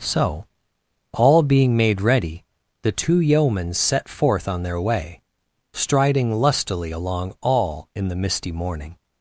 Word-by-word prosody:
So, - - -2 0.6
all 140 +8 +6
being 135 -4 +3
made 110 -4 +2
ready, 100 -7 0 0.4
the - - +1
two 175 +2 +1
yeomen 140 - +1
set - - +1
forth - - -1
on 90 -2 -4
their 85 -1 -5
way, 85 -6 -3 0.5
striding 135 -4 +1
lustily 100 - 0
along 90 +2 -6
all 90 - -1
in 95 -2 -4
the 90 - -6
misty 95 -1 -3
morning. 85 -1 -8
100 Hz, 135 wpm, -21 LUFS, 85-130 Hz, 0.6 s, all